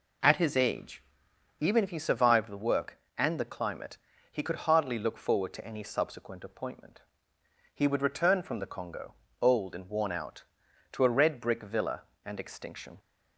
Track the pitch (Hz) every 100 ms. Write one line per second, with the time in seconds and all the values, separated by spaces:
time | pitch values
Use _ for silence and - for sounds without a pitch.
0 | _ _ 135 151 165 131 127 62 50 -
1 | _ _ _ _ _ _ 160 220 190 165
2 | - 120 120 117 107 101 113 95 82 -
3 | _ - 139 160 120 - 110 90 - -
4 | _ _ _ - - - - 160 143 117
5 | 110 - - 110 92 - 110 107 101 -
6 | 92 - - 92 98 - 127 - - -
7 | _ _ _ _ _ _ _ _ 143 139
8 | 139 - 175 190 - 117 - - 87 82
9 | 82 - _ _ 123 123 95 90 92 107
10 | 101 87 71 - _ _ _ _ _ -
11 | 127 120 156 135 117 117 101 110 85 64
12 | _ _ 101 101 - - - - - 98
13 | _ _ _